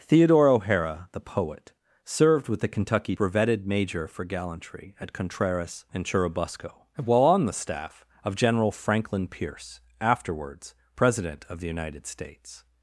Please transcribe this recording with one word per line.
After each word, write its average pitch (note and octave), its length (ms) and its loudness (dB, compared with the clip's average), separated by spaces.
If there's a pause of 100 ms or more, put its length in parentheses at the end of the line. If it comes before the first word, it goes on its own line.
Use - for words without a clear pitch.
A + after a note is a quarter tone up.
Theodore D#3+ 480 6
O'Hara, F2+ 640 2
the - 80 -8
poet, - 520 -6 (300)
served D#3 460 2
with G#2+ 100 -2
the - 80 -4
Kentucky G#2 480 -2
brevetted G#2 520 0
major G2 420 -2
for F#2 180 -12
gallantry F2+ 760 -10
at - 140 -12
Contreras F2+ 800 -4
and F#2 120 -4
Churubusco, F2 840 -4 (180)
while A#2 160 4
on E3 240 4
the G2 80 -2
staff - 520 -8 (200)
of G2+ 100 -4
General A#2 360 2
Franklin G#2+ 580 -2
Pierce - 520 -10 (200)
(afterwards D#2+ 720 -2 (220)
President G#2 560 0
of E2+ 100 -10
the F2 60 -6
United D#2 400 -6
States). - 580 -16 (180)